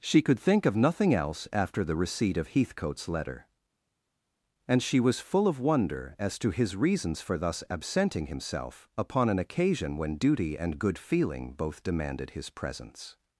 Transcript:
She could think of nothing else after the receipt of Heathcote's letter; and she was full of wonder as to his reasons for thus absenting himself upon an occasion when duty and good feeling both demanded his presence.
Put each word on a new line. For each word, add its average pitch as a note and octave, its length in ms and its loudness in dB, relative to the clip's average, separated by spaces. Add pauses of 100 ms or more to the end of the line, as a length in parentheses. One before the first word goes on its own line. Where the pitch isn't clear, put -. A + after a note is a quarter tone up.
She D#3 200 6
could C3+ 160 4
think G3+ 260 4
of A#2 100 4
nothing D#3 380 4
else D#2 400 0
after G2+ 300 0
the D#2+ 120 0
receipt F2+ 400 0
of - 140 -2
Heathcote's - 640 -2
letter; D2+ 380 -6 (1200)
and B2+ 160 4
she C3 200 2
was A#2+ 180 4
full G3 260 0
of D3+ 140 0
wonder E2+ 580 0
as G2+ 200 -4
to A2+ 120 0
his F#2+ 280 -2
reasons C3 420 0
for - 160 -4
thus E2+ 340 -2
absenting F2+ 580 -2
himself C2 680 -8
upon A#2+ 320 0
an G2 100 2
occasion F#2 600 -2
when D#2 180 -2
duty F2+ 420 0
and D#2+ 220 -4
good F#2+ 180 0
feeling C2+ 580 -4
both D#2 280 -6
demanded C#2+ 480 -4
his - 200 -12
presence. - 680 -10 (220)